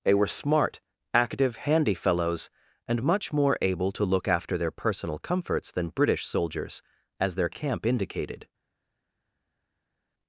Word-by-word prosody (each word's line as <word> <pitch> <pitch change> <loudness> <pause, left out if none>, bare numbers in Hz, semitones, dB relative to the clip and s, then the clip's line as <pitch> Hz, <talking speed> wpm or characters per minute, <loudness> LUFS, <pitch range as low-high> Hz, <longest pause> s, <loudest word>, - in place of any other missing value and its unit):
They 100 - +5
were 100 +1 +4
smart, 150 +6 +2 0.3
active, 120 +1 +3
handy 150 -6 +2
fellows, 85 -2 0 0.4
and 120 0 0
much 175 - +1
more 145 -1 +3
able 95 0 +1
to 105 - -2
look 95 -1 +1
after - - +1
their - - -1
personal 75 -2 -2
comforts 180 - -2
than 85 -2 -2
British - - +2
soldiers, 85 -1 -2 0.4
as 95 -2 0
their 90 -2 +1
camp 140 -6 -4
indicated. 120 -4 -2
105 Hz, 135 wpm, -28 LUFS, 90-140 Hz, 0.4 s, They